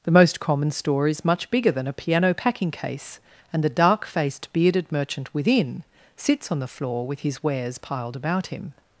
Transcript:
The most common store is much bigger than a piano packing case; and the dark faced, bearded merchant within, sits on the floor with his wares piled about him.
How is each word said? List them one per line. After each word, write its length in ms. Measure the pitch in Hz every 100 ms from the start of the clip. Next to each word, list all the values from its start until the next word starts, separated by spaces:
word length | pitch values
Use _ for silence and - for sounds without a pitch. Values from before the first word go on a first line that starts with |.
The 80 | -
most 280 | 175 170 -
common 320 | - 143 151
store 360 | - - 139 147
is 160 | 151
much 280 | 165 175 -
bigger 200 | 247 233
than 160 | 131 131
a 60 |
piano 400 | - - 165 185
packing 380 | 175 240 - 170
case; 480 | - 131 135 - - _ - _
and 100 | 165
the 60 | 151
dark 360 | 131 170 214
faced, 460 | - 175 143 - -
bearded 380 | 170 175 185 165
merchant 420 | 147 139 - 131
within, 500 | 147 147 254 131 123 - _ -
sits 360 | - - 285 -
on 80 | 151
the 80 | 127
floor 380 | - 131 120
with 140 | 123 143
his 240 | 147 131
wares 340 | 151 135 123 127
piled 380 | - 135 120
about 320 | 123 151 185 -
him. 260 | - 180 - _ _